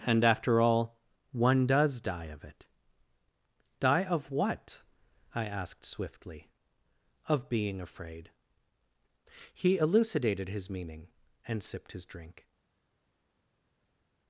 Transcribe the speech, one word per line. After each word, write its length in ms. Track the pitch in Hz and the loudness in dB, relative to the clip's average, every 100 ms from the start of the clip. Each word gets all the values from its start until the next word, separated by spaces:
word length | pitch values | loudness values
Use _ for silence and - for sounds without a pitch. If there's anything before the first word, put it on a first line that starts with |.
"And 180 | - 113 | 2 4
after 360 | 117 110 - 117 | 6 4 4 4
all, 400 | 117 117 113 _ _ _ _ | 6 4 0 _ _ _ _
one 340 | 123 120 131 | 2 4 4
does 360 | 127 135 151 127 | 4 4 2 0
die 240 | 104 87 | -6 -6
of 180 | 80 76 | -8 -10
it." 220 | - - - _ _ _ _ _ _ _ _ _ _ _ | -14 -18 -20 _ _ _ _ _ _ _ _ _ _ _
"Die 240 | 131 151 | 2 2
of 260 | 190 165 - | 2 -2 -2
what?" 540 | 135 208 - - - _ _ _ _ _ | -2 0 -2 -10 -18 _ _ _ _ _
I 120 | 117 | -6
asked 400 | 107 101 87 - | -4 -6 -8 -10
swiftly. 640 | - - 90 - - 78 _ _ _ _ _ _ _ _ - | -14 -8 -8 -8 -16 -16 _ _ _ _ _ _ _ _ -2
"Of 220 | 147 127 | -2 0
being 300 | 117 104 95 | -2 -2 -4
afraid." 520 | 90 - 85 82 82 _ _ _ _ _ _ _ _ _ _ - - | -10 -12 -14 -14 -16 _ _ _ _ _ _ _ _ _ _ -20 -20
He 240 | - 180 190 | -2 0 2
elucidated 720 | 156 208 226 147 120 95 95 | 4 4 2 0 0 0 -4
his 200 | 101 92 | -6 -6
meaning 380 | 95 85 78 82 _ _ _ - | -8 -8 -12 -16 _ _ _ -8
and 160 | 110 | -6
sipped 300 | - 95 - | -4 -8 -10
his 140 | 95 - | -12 -12
drink. 420 | 87 80 - _ _ _ _ _ _ _ _ _ _ _ _ _ _ _ _ _ _ | -14 -16 -20 _ _ _ _ _ _ _ _ _ _ _ _ _ _ _ _ _ _